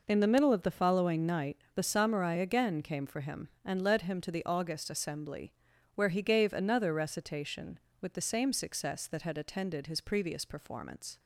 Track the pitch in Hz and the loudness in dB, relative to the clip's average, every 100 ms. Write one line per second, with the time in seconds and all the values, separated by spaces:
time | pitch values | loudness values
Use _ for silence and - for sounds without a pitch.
0 | - 208 208 254 285 208 190 - 180 185 | 4 4 8 8 6 4 2 2 4 4
1 | 175 160 165 170 143 - _ - 180 208 | 2 2 0 0 -2 -8 _ -4 0 2
2 | 214 214 175 175 185 240 247 156 - 147 | 2 2 0 0 0 2 2 -2 -4 -6
3 | 139 - 143 - 160 _ - 185 190 220 | -4 -6 -8 -8 -12 _ -4 0 2 2
4 | 175 185 175 165 - 175 170 156 - 143 | 2 -4 -4 -6 -2 -2 -2 -6 -6 -6
5 | - 147 147 139 - _ _ _ _ - | -6 -6 -8 -10 -12 _ _ _ _ 0
6 | 202 180 202 220 208 - 190 240 190 156 | 2 2 4 4 4 2 2 2 2 0
7 | 156 - - 147 147 - - 160 _ _ | -2 -4 -8 -8 -6 -10 -12 -14 _ _
8 | 180 - - 226 269 - - - 147 151 | -8 -4 -2 0 0 0 -4 -4 -4 -6
9 | - 160 170 151 - 196 190 156 147 160 | -6 -6 -4 -6 -6 -4 -2 -4 -4 -6
10 | - 208 175 156 - 147 - - - - | -2 -2 -2 -6 -8 -12 -10 -10 -10 -12
11 | - - | -14 -16